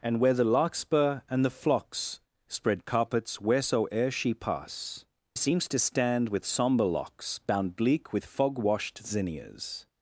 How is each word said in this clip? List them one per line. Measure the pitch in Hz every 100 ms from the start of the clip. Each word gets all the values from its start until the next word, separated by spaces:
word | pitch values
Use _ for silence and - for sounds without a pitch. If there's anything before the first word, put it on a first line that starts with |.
And | 120 117
where | 127
the | 127
larkspur | 117 123 170 - - 151 143 139 _
and | 131
the | 131
phlox | - 156 123 - - - - _ _ _
Spread | - 113 98
carpets | - 117 117 117 - -
wheresoe'er | 101 131 135 120 107 110 131
she | 127 123
pass, | 110 - 76 - - - - _ _ _
Seems | - 139 175 -
to | 131
stand | 131 - 123 120 117
with | 98
sombre | - - 127 127 98
locks | 78 65 - - -
Bound | - 101 95 87
bleak | 117 156 -
with | 104 -
fog | - 139 131
washed | 104 104 - -
zinnias. | 107 104 92 76 53 52 - - - _